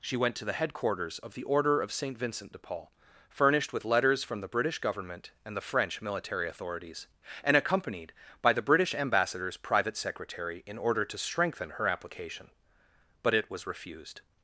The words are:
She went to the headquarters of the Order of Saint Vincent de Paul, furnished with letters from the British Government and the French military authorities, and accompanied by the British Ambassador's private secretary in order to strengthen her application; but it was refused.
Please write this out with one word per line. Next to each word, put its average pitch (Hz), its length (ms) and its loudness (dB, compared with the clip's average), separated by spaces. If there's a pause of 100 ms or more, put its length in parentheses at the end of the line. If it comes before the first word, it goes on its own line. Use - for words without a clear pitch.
She - 160 -4
went 120 200 2
to - 80 -8
the 104 120 -2
headquarters 101 600 -2
of 107 160 -12
the 127 100 -8
Order 143 380 4
of 104 100 -4
Saint 135 260 -6
Vincent 113 360 -6
de - 40 -16
Paul, 82 320 -8 (380)
furnished 143 460 4
with 110 120 -2
letters 127 380 4
from 107 160 -6
the 95 80 -6
British 131 320 0
Government 95 520 -4 (120)
and 104 140 -6
the - 100 -6
French 107 340 0
military 98 460 -4
authorities, 87 600 -8 (360)
and 143 120 4
accompanied 127 580 0 (280)
by 120 120 6
the 117 80 2
British 156 340 4
Ambassador's 92 600 0
private 98 400 2
secretary 87 680 -6
in 104 120 -10
order 110 260 2
to 101 140 -6
strengthen - 540 -2
her 110 160 -2
application; - 640 -6 (720)
but 113 120 4
it 110 160 2
was 95 180 -8
refused. - 540 -10 (220)